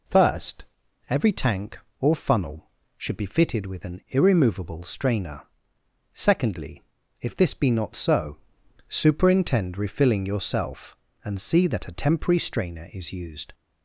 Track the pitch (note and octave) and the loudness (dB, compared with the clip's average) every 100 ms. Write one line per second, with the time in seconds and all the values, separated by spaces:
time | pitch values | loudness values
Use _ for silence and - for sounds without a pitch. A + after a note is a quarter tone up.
0 | _ F#3+ C#3+ E3+ - - - _ _ _ | _ 4 4 0 -8 -10 -20 _ _ _
1 | _ C3+ A3 - B2+ G2 G#2 - _ _ | _ 0 2 2 0 0 -6 -14 _ _
2 | C3+ D#3+ - A#2 D#2+ C#2+ _ _ _ _ | 0 0 2 0 0 -10 _ _ _ _
3 | - G2+ G2+ - E3 A2 G2 F#2+ F2+ F2+ | -8 -6 -4 0 0 0 -6 -10 -10 -12
4 | _ C3 F#3 F#3 B2+ F#2+ E2+ E2 F2 - | _ 2 4 6 4 2 -8 -8 -6 -2
5 | C3 A2+ E2+ C#2+ - _ _ _ _ _ | 0 0 -4 -10 -18 _ _ _ _ _
6 | _ - - G3 A2+ F2 D#2 D#2 _ _ | _ -2 0 2 0 -4 -10 -14 _ _
7 | _ _ A#2+ - F#3 - C3+ A2+ G#2+ - | _ _ -8 0 0 2 2 2 -2 -2
8 | - C3+ D#2 D2 _ _ _ _ _ - | 0 0 -2 -12 _ _ _ _ _ 4
9 | D#3 D3+ F#3 F#3 F3+ A#2 F2+ F2+ G2+ - | 4 6 4 4 2 0 0 -4 -6 2
10 | C3+ G#2 F#2+ G2+ - A#2 C#2+ - - _ | 2 2 -2 -2 0 0 -2 -8 -18 _
11 | _ _ G#2+ G2 - E3 F3+ A2 - F2 | _ _ -8 -4 2 2 2 -2 -6 -2
12 | C#3+ D#3+ - F3 - - F2+ E2 D#2+ F#2+ | 0 0 2 0 0 -2 -4 -8 -12 -10
13 | E2+ F#2 E2+ D#2 - - _ _ | -8 -8 -8 -10 -12 -14 _ _